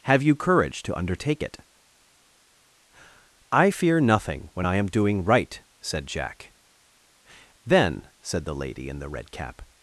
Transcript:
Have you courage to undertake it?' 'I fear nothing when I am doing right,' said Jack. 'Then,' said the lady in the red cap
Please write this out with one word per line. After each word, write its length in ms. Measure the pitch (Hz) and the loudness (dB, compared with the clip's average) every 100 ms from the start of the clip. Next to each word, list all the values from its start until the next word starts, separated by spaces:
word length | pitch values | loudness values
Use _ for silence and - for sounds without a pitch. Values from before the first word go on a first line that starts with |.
Have 180 | - 135 | 4 4
you 120 | 147 | 4
courage 460 | 143 - 180 76 - | 2 4 2 2 -4
to 140 | - - | -6 -4
undertake 460 | 90 90 143 151 | -2 -4 -4 -4
it?' 160 | - - _ _ _ _ _ _ _ _ _ _ _ _ _ - - _ _ _ _ | -6 -10 _ _ _ _ _ _ _ _ _ _ _ _ _ -20 -20 _ _ _ _
'I 200 | 127 190 | 4 4
fear 300 | - 175 165 | 2 0 4
nothing 520 | 123 107 - 71 - | 4 2 0 -10 -10
when 140 | - | -4
I 100 | 90 | 0
am 140 | 95 101 | 0 0
doing 360 | 110 101 101 | 0 0 0
right,' 380 | 87 120 80 - _ _ | 2 2 2 -12 _ _
said 280 | - 78 69 | -8 -8 -6
Jack. 440 | - 64 - - _ _ _ _ _ _ _ _ - - _ 113 | -8 -8 -12 -20 _ _ _ _ _ _ _ _ -20 -20 _ 2
'Then,' 420 | 180 98 58 - _ | 4 4 0 -10 _
said 240 | - 90 | -6 -6
the 120 | 76 71 | -4 -8
lady 340 | 67 60 65 | -8 -8 -10
in 80 | 71 | -10
the 120 | 71 | -10
red 200 | 69 57 | -12 -12
cap 320 | - 67 - - _ | -12 -14 -14 -20 _